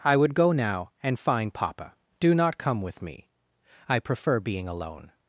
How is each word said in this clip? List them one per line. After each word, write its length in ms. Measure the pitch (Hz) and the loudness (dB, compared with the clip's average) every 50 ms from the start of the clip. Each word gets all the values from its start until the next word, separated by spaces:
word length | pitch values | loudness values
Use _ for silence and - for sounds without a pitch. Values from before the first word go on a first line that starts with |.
| - | 4
I 140 | 147 143 | 4 4
would 160 | 139 147 147 143 | 4 4 4 4
go 180 | 170 170 175 | 4 4 4
now 400 | 170 143 117 104 98 90 90 - _ _ - | 4 2 0 0 -2 -4 -6 -10 _ _ -2
and 160 | 135 127 - | -2 -2 0
find 340 | - - 127 117 110 104 _ | 0 0 0 0 -2 -4 _
papa. 400 | - - 82 - - 85 - _ _ _ _ _ _ | -4 -4 -4 -4 -10 -16 -16 _ _ _ _ _ _
Do 140 | - 170 170 | 2 4 4
not 240 | 165 170 165 - | 4 2 0 -2
come 240 | - - 143 123 107 | -2 -4 -2 -2 -2
with 200 | 95 90 - - | -4 -6 -8 -10
me. 260 | - 82 67 - _ _ _ _ _ _ _ _ _ _ - - - | -12 -12 -12 -14 _ _ _ _ _ _ _ _ _ _ -20 -20 -4
I 120 | - 131 117 | -2 -2 -2
prefer 400 | _ - 131 - - 160 131 113 | _ -4 -6 -4 0 -2 -2 0
being 280 | 98 113 101 92 92 | -2 -4 -6 -6 -6
alone." 440 | 90 85 87 82 80 80 73 - - _ _ _ | -8 -8 -8 -10 -10 -12 -16 -20 -20 _ _ _